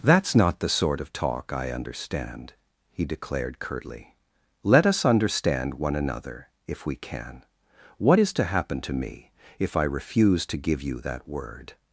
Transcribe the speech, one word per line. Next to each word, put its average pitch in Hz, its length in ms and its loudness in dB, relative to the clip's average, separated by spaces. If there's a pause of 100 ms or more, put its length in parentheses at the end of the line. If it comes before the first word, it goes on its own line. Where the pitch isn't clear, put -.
"That's 170 300 4
not 87 260 6
the - 100 -2
sort 73 300 0
of 73 140 -10
talk 65 400 -4
I 65 160 -6
understand," 60 840 -8 (360)
he - 160 -4
declared 69 540 -6
curtly. 58 560 -10 (480)
"Let 139 240 6
us - 180 0
understand 80 720 2
one 73 200 -2
another, 64 540 -4 (160)
if - 220 -10
we 71 80 -4
can. 58 500 -12 (520)
What 151 220 6
is 214 180 4
to 113 100 2
happen 85 380 -2
to 71 100 -6
me, 58 400 -6 (260)
if - 160 -2
I 78 80 2
refuse 82 640 2
to - 100 -6
give 73 260 0
you 64 180 -6
that 64 260 -8
word?" 60 460 -10 (200)